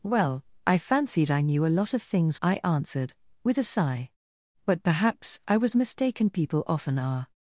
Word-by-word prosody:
"Well, 195 - 0 0.2
I 180 - +5
fancied 240 - +1
I 145 0 +2
knew 150 +1 +1
a - - +2
lot 195 +8 +1
of 250 - 0
things," 165 -9 0
I 180 +3 +1
answered, 140 -5 -1 0.3
with 250 +3 +1
a 270 - +2
sigh. 130 - +1 0.5
"But 190 -2 0
perhaps 190 +6 +1
I 205 +1 +3
was 245 0 +1
mistaken 245 -3 +1
people 155 -5 -2
often 150 -4 -2
are. 130 0 -4
175 Hz, 175 wpm, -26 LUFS, 145-220 Hz, 0.5 s, I